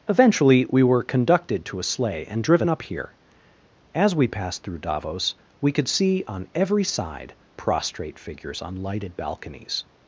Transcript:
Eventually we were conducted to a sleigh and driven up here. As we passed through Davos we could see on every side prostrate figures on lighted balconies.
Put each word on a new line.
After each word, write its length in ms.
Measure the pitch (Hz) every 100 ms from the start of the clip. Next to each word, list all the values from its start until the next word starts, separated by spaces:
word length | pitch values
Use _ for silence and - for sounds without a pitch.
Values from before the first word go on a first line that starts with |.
| -
Eventually 560 | 196 254 - 135 127 127
we 140 | 131
were 200 | 127 123
conducted 600 | - 127 123 170 - 101
to 140 | - 95
a 40 |
sleigh 420 | - - 117 82
and 180 | - 110
driven 260 | 113 170 180
up 120 | 160
here. 340 | - 82 67 _ _ _ _ _ _ _ _
As 220 | 151 208
we 120 | 165 123
passed 360 | 98 90 -
through 160 | - 82
Davos 560 | 82 76 78 87 - - _ _
we 100 | 143
could 160 | 143 131
see 360 | - 190 185 -
on 200 | 95 95
every 280 | - 180 208
side 520 | 190 - 85 67 65 - _ -
prostrate 600 | - 80 - - 78 -
figures 440 | - 73 73 71
on 200 | 87 92
lighted 360 | 95 101 98 85
balconies. 680 | 76 76 - 67 - - - _